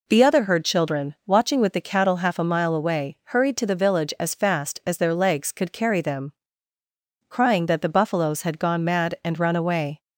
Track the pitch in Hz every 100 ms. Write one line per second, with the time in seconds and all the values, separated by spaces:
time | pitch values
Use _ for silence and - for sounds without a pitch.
0 | _ 220 262 302 196 170 - 180 160 151
1 | 143 - - 196 240 277 202 175 - 196
2 | 196 180 180 175 170 170 170 160 165 160
3 | 139 - - 240 269 254 208 180 196 180
4 | 156 - 165 - 202 165 139 - - 175
5 | 170 170 190 147 - - - - 226 190
6 | 156 139 143 _ _ _ _ _ _ _
7 | _ _ _ - 247 196 170 165 170 190
8 | 214 180 160 151 175 156 170 170 165 175
9 | 170 - 170 165 170 170 170 170 147 151
10 | _